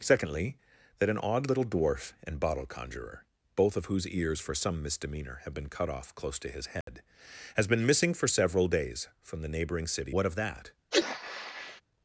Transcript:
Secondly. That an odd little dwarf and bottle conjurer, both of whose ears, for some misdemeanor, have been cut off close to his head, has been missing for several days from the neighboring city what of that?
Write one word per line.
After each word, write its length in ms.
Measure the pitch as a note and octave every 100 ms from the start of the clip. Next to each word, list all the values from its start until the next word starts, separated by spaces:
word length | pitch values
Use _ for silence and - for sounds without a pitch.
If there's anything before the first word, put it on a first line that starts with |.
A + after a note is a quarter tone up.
Secondly. 560 | - C3 - D#2 G#2+ - _ - - _
That 120 | G2+
an 80 | G#2+
odd 300 | G2+ A#2+ C#3
little 160 | C3
dwarf 500 | A#2+ F#2 D#2 C2 - -
and 140 | - D2
bottle 280 | D#2+ C#2 C2
conjurer, 580 | B1 B1 A#1+ A1 G#1 _ _ _
both 200 | - G2+
of 100 | G#2
whose 220 | E2+ G2 F2
ears, 320 | F2+ E2 D2+
for 140 | -
some 300 | C#2 G2+ E2
misdemeanor, 580 | D2 - D2 D2+ C2+ B1
have 80 | -
been 140 | C#2 C#2+
cut 220 | - E2+
off 240 | C2+ -
close 240 | - C#2+ C#2
to 140 | C2+
his 240 | - -
head, 260 | - - - _ _ - - -
has 120 | - G2
been 200 | A2+ A#2+
missing 260 | D3 F3
for 140 | F3 C3+
several 400 | - F#2 F#2 F2+
days 420 | E2 C2 A1+ - _
from 220 | - E2
the 80 | D#2
neighboring 380 | D#2+ E2 E2+ E2
city 280 | - C#2+
what 120 | F#2 F#2+
of 80 |
that? 380 | E2+ G#2+ - - _ _ - - - - - - - - - _ _